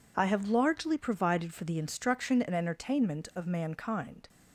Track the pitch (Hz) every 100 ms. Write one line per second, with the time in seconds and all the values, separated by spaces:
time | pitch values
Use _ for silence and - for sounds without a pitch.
0 | _ - 190 202 202 233 277 320 320 311
1 | - 208 180 175 170 - 170 160 156 -
2 | 254 247 - 254 - 175 170 165 - 285
3 | 220 151 - - 175 175 160 160 - 214
4 | 127 - - - -